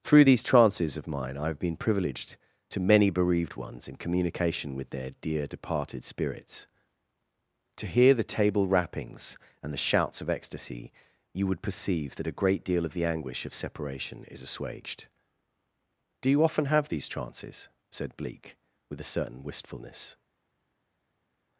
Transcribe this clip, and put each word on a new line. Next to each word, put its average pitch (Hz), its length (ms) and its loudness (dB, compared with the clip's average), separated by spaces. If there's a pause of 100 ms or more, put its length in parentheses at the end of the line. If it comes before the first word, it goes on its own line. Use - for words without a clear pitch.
Through 147 220 10
these 131 180 8
trances 95 540 4
of 73 120 -8
mine 67 280 -4
I 73 120 -2
have 80 120 -4
been 85 160 0
privileged 95 600 -2 (340)
to 98 100 -4
many 104 300 6
bereaved 87 460 2
ones 60 320 -10
in 67 80 -12
communication 85 800 -2
with 67 140 -8
their 67 300 -8
dear 78 260 -2
departed 71 580 -6
spirits. - 640 -6 (1080)
To - 100 -6
hear 123 280 6
the 117 100 2
table 104 420 2
rappings 85 720 -2 (240)
and 73 100 -6
the 71 60 -4
shouts - 440 0
of 76 80 -4
ecstasy 60 600 -6 (400)
you 98 140 -2
would 95 160 -2
perceive 82 540 -2
that 76 100 -6
a 78 140 -6
great 95 240 2
deal 87 200 0
of 78 100 -6
the 85 100 -2
anguish 80 420 -4
of - 80 -8
separation 67 680 -6
is - 180 -14
assuaged." - 640 -8 (1160)
"Do 135 80 2
you 147 140 6
often 156 220 2
have 147 220 2
these 76 200 -4
trances?" - 600 -8 (220)
said 69 260 -6
Bleak, 62 400 -10 (340)
with 73 100 -10
a - 120 -4
certain 65 300 -4
wistfulness. - 720 -8 (1400)